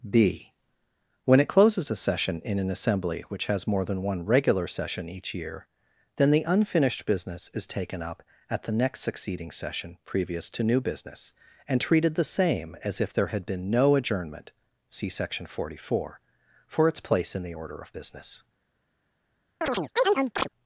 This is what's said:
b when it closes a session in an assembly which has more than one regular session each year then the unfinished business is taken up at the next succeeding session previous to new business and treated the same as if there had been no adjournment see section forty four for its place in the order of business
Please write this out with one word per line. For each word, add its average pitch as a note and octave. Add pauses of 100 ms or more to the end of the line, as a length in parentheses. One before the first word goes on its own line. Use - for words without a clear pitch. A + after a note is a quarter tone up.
b G2+ (720)
when C3
it C#3+
closes G3
a A2
session F2+
in G#2
an F#2+
assembly F2+
which -
has G2+
more G2
than F#2+
one F#2
regular A2
session E2+
each F2+
year D#2+ (480)
then C#3+
the D3+
unfinished F3
business F2+
is -
taken F2+
up E2 (260)
at A2+
the -
next A#2+
succeeding E2+
session E2+
previous F2
to -
new A#2
business - (340)
and B2+
treated D#3+
the -
same F#2+
as G#2
if G2+
there G2
had G2+
been F#2
no C3+
adjournment F2+ (380)
see -
section -
forty D#2+
four E2 (460)
for D#3+
its D#3+
place -
in F#2
the E2+
order D#2
of -
business - (2250)